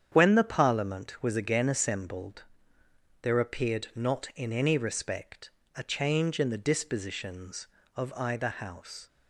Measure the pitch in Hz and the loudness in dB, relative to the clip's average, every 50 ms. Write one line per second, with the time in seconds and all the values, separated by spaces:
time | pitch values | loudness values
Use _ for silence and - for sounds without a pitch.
0 | _ _ - 160 170 196 208 226 220 220 - - 147 131 117 110 104 98 95 92 | _ _ 6 8 8 10 8 6 4 4 4 4 6 6 6 2 0 -2 -4 -8
1 | 104 - - - - 120 107 113 101 107 113 117 123 139 135 - - - 104 98 | -10 -14 -10 -4 -2 0 0 0 0 0 0 2 2 0 0 0 0 -2 -2 -4
2 | 95 90 92 92 92 98 - - - - - _ _ _ _ _ _ _ _ _ | -6 -8 -8 -10 -10 -12 -14 -18 -20 -20 -20 _ _ _ _ _ _ _ _ _
3 | _ _ _ _ - 123 117 120 117 - - - 131 117 113 110 - - - 117 | _ _ _ _ 0 2 2 2 2 0 -2 -2 -2 0 -2 -2 -4 -8 -8 -2
4 | 117 123 135 - - - - - 131 113 113 120 135 156 160 139 117 107 - - | 0 0 0 -2 -6 -14 -10 -8 -6 -4 0 2 2 2 2 2 0 -2 -4 -4
5 | - - 95 90 - _ - _ - - _ _ _ _ _ - - - - - | -6 -6 -6 -6 -8 _ -20 _ -20 -20 _ _ _ _ _ -14 -8 -8 -4 -2
6 | 139 143 151 156 160 165 156 - 143 123 113 104 101 147 156 - - - 127 107 | 0 0 2 2 2 0 0 0 0 0 0 0 0 0 0 0 -2 -4 -4 -4
7 | 98 98 - - - 98 90 92 92 92 - - - _ _ _ _ _ _ - | -4 -6 -8 -8 -10 -10 -12 -12 -14 -14 -14 -14 -16 _ _ _ _ _ _ -8
8 | 131 131 - 123 127 120 120 113 123 117 - - 113 95 87 90 - - - - | -8 -8 -6 -4 -4 -2 -2 -2 -2 -4 -4 -6 -10 -10 -12 -14 -16 -16 -16 -16
9 | - _ _ _ _ | -16 _ _ _ _